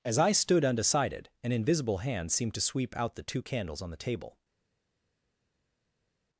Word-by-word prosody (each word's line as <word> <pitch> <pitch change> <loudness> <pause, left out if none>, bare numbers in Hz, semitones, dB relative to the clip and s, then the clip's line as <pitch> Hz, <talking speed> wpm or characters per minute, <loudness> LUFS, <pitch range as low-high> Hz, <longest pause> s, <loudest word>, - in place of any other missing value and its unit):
As 120 -3 0
I 205 - +6
stood 180 -6 +5
undecided, 120 -5 +2
an 120 - -2
invisible 120 - +1
hand 105 - -4
seemed 110 +6 +1
to 105 - -3
sweep 130 +4 0
out 120 -1 -3
the - - -13
two 130 - -5
candles 95 - -6
on 90 - -10
the 80 - -12
table. - - -7
120 Hz, 160 wpm, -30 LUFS, 105-135 Hz, -, I